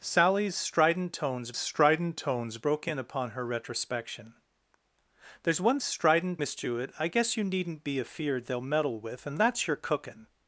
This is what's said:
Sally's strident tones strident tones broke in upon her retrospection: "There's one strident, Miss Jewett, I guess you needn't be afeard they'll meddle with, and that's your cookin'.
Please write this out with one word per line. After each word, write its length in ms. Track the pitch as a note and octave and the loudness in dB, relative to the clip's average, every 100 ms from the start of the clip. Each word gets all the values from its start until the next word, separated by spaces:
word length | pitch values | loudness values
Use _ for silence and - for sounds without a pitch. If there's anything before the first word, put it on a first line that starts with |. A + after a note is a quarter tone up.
Sally's 520 | - - F3 G3 G#3 | 2 6 6 4 0
strident 580 | F3+ - - D#3+ E3+ F3+ | -2 0 4 6 4 -2
tones 380 | - C#3+ B2+ A#2 A#2+ | -2 -2 -2 -6 -6
strident 600 | - - D3+ D#3+ E3+ - | -6 6 6 6 0 -2
tones 400 | - B2 A#2 A2 | -2 -2 -2 -2
broke 280 | D3 D3+ | -2 0
in 140 | F3 D3 | -2 -6
upon 320 | A#2+ C#3 B2 | -4 -4 -4
her 160 | A2+ A#2+ | -4 -4
retrospection: 880 | A#2 - A#2 - A#2+ A2+ - A2 - _ _ _ _ _ _ _ _ - - | -4 -4 -6 -4 -4 -6 -14 -16 -20 _ _ _ _ _ _ _ _ -20 -4
"There's 180 | E3+ D#3+ | -2 2
one 180 | G3 C#4 | 2 2
strident, 580 | - - D#3+ E3 F3+ D#3+ | -2 2 4 4 2 -2
Miss 160 | C#3+ | -4
Jewett, 380 | - B2+ A#2+ C3+ - | -4 -4 -4 -6 -4
I 80 | E3 | -2
guess 300 | A#3 A#3 A3+ | 0 0 0
you 80 | |
needn't 400 | G3+ F#3+ F3 D#3 | -2 -2 -4 -6
be 120 | D3 C3+ | -4 -4
afeard 500 | A#2+ - D3+ B2+ A#2+ | -4 -4 -2 -2 -2
they'll 120 | B2 | -6
meddle 400 | C3 D3+ D3 A2+ | 0 0 0 -4
with, 260 | A2 B2 | -8 -10
and 120 | D3 D3 | -8 0
that's 280 | A3+ - | 0 2
your 120 | - D3 | -2 -2
cookin'. 500 | - D3 - A2 A2 _ | 0 -2 -2 -18 -20 _